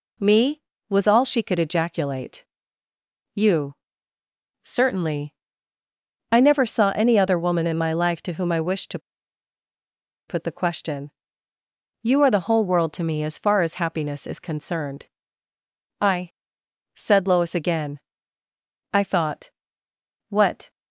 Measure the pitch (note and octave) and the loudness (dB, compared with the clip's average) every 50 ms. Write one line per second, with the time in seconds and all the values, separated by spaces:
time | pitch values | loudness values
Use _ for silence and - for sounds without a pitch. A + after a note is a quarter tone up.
0 | _ _ _ _ G3 G3+ G#3+ A3 A#3+ C#4 D4+ _ _ _ _ _ _ _ G3 G3 | _ _ _ _ 2 4 4 4 4 0 -2 _ _ _ _ _ _ _ 0 2
1 | G3 G#3+ G3+ A#3 C4+ - - A#3+ - - F#3 D#3+ E3 D3+ - E3+ D#3+ E3+ - - | 4 4 4 4 2 2 -2 -2 -2 -2 -2 -2 -2 0 0 -2 -2 -2 -4 -4
2 | D3 C#3 C3+ C3 B2+ - - - _ _ _ _ _ _ _ _ _ _ _ _ | -4 -4 -4 -6 -8 -10 -12 -16 _ _ _ _ _ _ _ _ _ _ _ _
3 | _ _ _ _ _ _ _ G3 G#3+ G#3+ F3 D#3 C#3+ C#3 - _ _ _ _ _ | _ _ _ _ _ _ _ 2 2 4 4 2 0 -4 -10 _ _ _ _ _
4 | _ _ _ _ _ _ _ _ _ _ _ _ _ - - - B3+ C4 - F#3+ | _ _ _ _ _ _ _ _ _ _ _ _ _ -4 0 0 0 0 0 -2
5 | E3+ D#3 D3+ D3 D3 D3 _ _ _ _ _ _ _ _ _ _ _ _ _ _ | -2 -2 -4 -4 -6 -10 _ _ _ _ _ _ _ _ _ _ _ _ _ _
6 | _ _ _ _ _ _ A3+ A#3+ B3+ C#4+ D4 - B3+ A3+ - - G#3 G3 - - | _ _ _ _ _ _ 4 6 6 6 4 4 0 0 2 2 2 2 2 2
7 | A3 A#3+ A#3 G#3 F#3+ F#3 F#3 E3+ E3 F3 F3 E3+ E3 E3+ D#3+ E3 E3 D#3+ D#3+ E3 | 2 4 4 4 4 2 0 0 0 0 0 0 0 0 -2 -2 -2 -2 0 0
8 | F3 F3 E3+ - - - D#3+ D#3+ F#3 F3 E3+ E3 D#3+ F3 F#3+ G3 - - - D#3 | 0 -2 -2 -4 -6 -8 -6 -4 -2 -2 0 -2 -2 -2 -4 -4 -6 -8 -10 -12
9 | _ _ _ _ _ _ _ _ _ _ _ _ _ _ _ _ _ _ _ _ | _ _ _ _ _ _ _ _ _ _ _ _ _ _ _ _ _ _ _ _
10 | _ _ _ _ _ _ - E3 _ E3 - - - F3 E3+ - - - D3 C#3 | _ _ _ _ _ _ -8 -4 _ -4 -4 -2 -2 -2 -2 -4 -6 -6 -6 -6
11 | C#3 D3 _ _ _ _ _ _ _ _ _ _ _ _ _ _ _ _ _ _ | -8 -14 _ _ _ _ _ _ _ _ _ _ _ _ _ _ _ _ _ _
12 | - A3+ C4 C#4+ D4 C4 G#3+ F#3+ F3 - A3+ A3+ G#3+ F3+ F#3 F3 E3 D#3+ - - | -2 0 2 4 4 4 2 0 0 0 0 0 2 2 2 2 0 0 -2 -4
13 | E3 E3 D#3 D3+ D3+ D#3 - - _ G#3 G#3 G3+ E3+ E3 - - F3 E3 _ D#3+ | -4 -2 -2 -2 -4 -4 -6 -2 _ 0 2 2 0 -2 -2 -4 -4 -4 _ -4
14 | D3+ D3 C#3+ D3 - - D#3+ - - - D#3 D3+ - - F3 E3 D3+ C#3 C#3 C#3 | -4 -4 -4 -6 -6 -8 -8 -8 -6 -6 -6 -6 -4 -4 -4 -4 -4 -6 -8 -12
15 | - _ _ _ _ _ _ _ _ _ _ _ _ _ _ _ _ _ _ _ | -16 _ _ _ _ _ _ _ _ _ _ _ _ _ _ _ _ _ _ _
16 | G#3 G3+ F#3 F3+ F3+ E3+ _ _ _ _ _ _ _ _ _ _ _ _ _ - | 0 0 0 -2 -6 -10 _ _ _ _ _ _ _ _ _ _ _ _ _ -10
17 | - - G#3 G3 F3+ F#3+ F3+ F3 F3 E3 - F3 D3 F3 E3 D#3+ D3+ C#3+ C#3+ - | 2 4 4 4 4 4 2 2 2 0 -2 -2 -2 -2 -2 -2 -4 -6 -10 -12
18 | _ _ _ _ _ _ _ _ _ _ _ _ _ _ _ _ _ _ - G3+ | _ _ _ _ _ _ _ _ _ _ _ _ _ _ _ _ _ _ -2 -2
19 | G3+ - - F3 D#3+ D3+ - _ - - _ _ _ _ _ _ _ _ _ _ | 0 0 -2 -2 -2 -2 -6 _ -14 -20 _ _ _ _ _ _ _ _ _ _
20 | _ _ _ _ _ _ G3 G#3 G#3 - - _ - - _ _ _ _ | _ _ _ _ _ _ 0 2 2 2 0 _ -16 -18 _ _ _ _